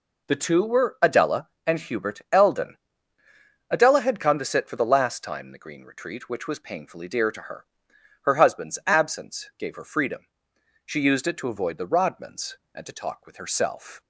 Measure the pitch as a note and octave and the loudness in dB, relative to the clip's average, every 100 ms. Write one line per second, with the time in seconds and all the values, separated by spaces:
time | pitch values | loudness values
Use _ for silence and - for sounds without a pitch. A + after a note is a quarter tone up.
0 | _ _ _ C#3+ - E3+ A3 A#3+ B3 - | _ _ _ -4 0 0 2 0 0 2
1 | E3+ - - G2 - _ - D#3+ - A2 | 4 4 4 0 -6 _ -4 -4 -4 -6
2 | G2+ - _ F#3 G3+ G#2 C#2+ - _ _ | -6 -10 _ 6 6 2 -8 -12 _ _
3 | _ _ _ _ _ _ _ E3 B3 C#4+ | _ _ _ _ _ _ _ 6 6 6
4 | A#3 G#3+ D3+ D3 C3 C#3+ - B2 A2+ C#3 | 2 0 0 0 0 -2 -2 -2 2 4
5 | B2 - - C#2+ C2+ C#2 D#2+ C#2+ B1+ - | 2 -4 -10 -10 -12 -18 -18 -18 -20 -16
6 | E2 A2+ - A#2+ - D3 - F2 - E2+ | -12 -12 -10 -10 -8 -10 -10 -14 -12 -14
7 | F2+ A#2+ A2 - - - _ _ _ _ | -6 -2 -2 -2 -14 -16 _ _ _ _
8 | _ _ - C#3 D3+ - D#2+ - - D#3 | _ _ -2 6 6 4 -10 -6 2 2
9 | D#3 - A#1 - - _ F2+ E2 D#2+ D#3 | 2 -6 -12 -16 -16 _ -10 -10 -8 -4
10 | C3+ - _ _ _ _ _ _ - D#3 | -4 -6 _ _ _ _ _ _ -8 0
11 | C#3 C3+ E3+ E3+ B2+ G2+ F2+ D#2+ F2+ E3 | 2 2 -2 -4 -6 -2 -4 -4 0 0
12 | F#3 - A#1 - - - _ - D#2+ - | 0 -4 -18 -14 -14 -14 _ -16 -14 -10
13 | D#2 - - - F2+ - F2 - - - | -10 -10 -18 -16 -8 -2 -2 -4 -18 -20